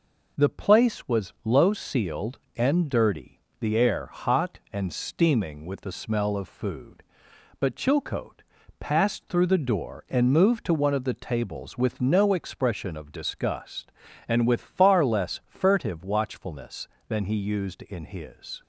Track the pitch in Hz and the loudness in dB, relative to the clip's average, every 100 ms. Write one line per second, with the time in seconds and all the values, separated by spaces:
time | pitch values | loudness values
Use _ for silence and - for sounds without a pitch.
0 | _ _ _ - 139 - - 214 247 - | _ _ _ 2 2 2 4 6 6 -2
1 | - 117 98 _ 110 127 180 214 - 123 | -2 -2 -2 _ 2 4 4 0 -4 -2
2 | 92 76 107 - _ - 127 170 156 123 | -2 -4 -6 -8 _ -2 0 2 0 2
3 | 110 82 64 _ _ _ 110 110 120 85 | 2 0 -10 _ _ _ -2 2 2 2
4 | 67 - - 131 180 - _ 101 95 - | -6 -6 0 0 0 -8 _ -4 -4 -4
5 | - - 170 131 82 73 80 98 98 - | -12 2 4 4 0 -8 -10 -8 -8 -10
6 | - 107 104 101 92 - 104 85 117 - | -2 0 0 -2 -6 -6 -6 -6 -12 -20
7 | _ _ _ - _ _ 135 - - 294 | _ _ _ -20 _ _ -4 0 0 0
8 | - 87 62 _ _ _ - _ - 151 | 0 -6 -6 _ _ _ -20 _ -2 2
9 | 202 - _ 175 175 190 120 95 62 67 | 2 -2 _ 0 2 2 2 -2 -2 -12
10 | _ 127 123 147 208 233 - 160 143 143 | _ 2 4 6 4 2 0 2 2 0
11 | 127 117 - 120 110 73 67 - 123 - | -2 -6 -4 -4 -2 -8 -10 -2 -2 0
12 | 127 180 208 185 - - 127 113 95 78 | 2 4 2 0 -4 -2 -2 0 -6 -8
13 | 76 - - - 113 76 - - - _ | -8 -8 -8 -4 -4 -4 -8 -14 -16 _
14 | - - - 120 117 120 - - 190 190 | -20 -20 -2 2 2 0 -2 2 4 4
15 | 135 110 90 - _ - 185 196 107 82 | 2 0 -2 -8 _ 0 2 2 -2 -6
16 | 92 104 92 - 92 73 62 - - _ | -2 -2 -2 -6 -10 -10 -12 -14 -16 _
17 | _ 110 98 107 101 104 98 - - 90 | _ -4 -2 -2 -2 -4 -4 -8 -12 -10
18 | 76 90 71 - - - | -10 -10 -12 -16 -16 -14